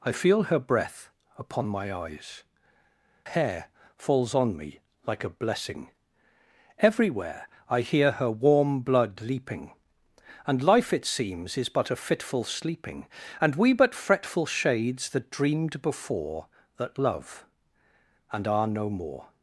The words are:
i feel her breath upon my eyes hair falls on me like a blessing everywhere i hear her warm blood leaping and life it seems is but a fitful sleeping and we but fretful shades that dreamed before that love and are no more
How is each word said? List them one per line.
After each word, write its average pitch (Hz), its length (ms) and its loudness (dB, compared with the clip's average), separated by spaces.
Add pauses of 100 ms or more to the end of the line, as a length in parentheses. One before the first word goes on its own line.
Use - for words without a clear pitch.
i 127 80 0
feel 196 320 4
her 165 140 2
breath 120 540 -2 (260)
upon - 300 -4
my 101 260 -6
eyes 82 500 -12 (800)
hair 107 480 -2 (240)
falls 127 380 2
on 120 240 2
me 76 220 -12 (280)
like 110 180 -4
a 101 40 -6
blessing - 640 -6 (880)
everywhere 151 720 2 (200)
i 123 120 2
hear 143 320 4
her 123 180 0
warm 143 500 4
blood 123 400 2
leaping 127 520 -8 (760)
and 131 160 0
life 214 300 4
it 139 120 -2
seems 92 520 -6
is 123 120 -4
but - 220 -2
a 123 60 -2
fitful - 480 -4
sleeping - 600 -8 (340)
and 156 160 4
we 247 160 6
but 247 220 4
fretful - 520 0
shades 123 640 0
that - 200 -4
dreamed 151 520 0
before 82 640 -4 (300)
that - 220 -6
love 101 460 -2 (840)
and 101 160 -4
are 107 200 2
no 107 220 -2
more 82 400 -8 (140)